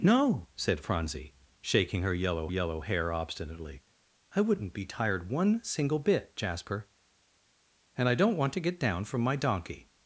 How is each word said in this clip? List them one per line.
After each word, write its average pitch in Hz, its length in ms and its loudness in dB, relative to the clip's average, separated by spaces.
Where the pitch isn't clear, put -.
"No," 226 520 4
said - 240 0
Phronsie, 78 560 -4
shaking 95 400 2
her 95 120 0
yellow 87 360 -2
yellow 85 360 -2
hair 85 320 -2
obstinately, 80 680 -8
"I 196 60 2
wouldn't 196 320 0
be 98 140 -4
tired 95 420 -2
one 196 340 2
single 147 360 -2
bit, 165 380 0
Jasper. 101 500 -4
And 123 100 4
I 123 80 6
don't 190 220 4
want 139 160 2
to 185 80 -2
get 175 180 -2
down 98 240 2
from 120 180 -2
my 127 140 2
donkey." 101 560 -2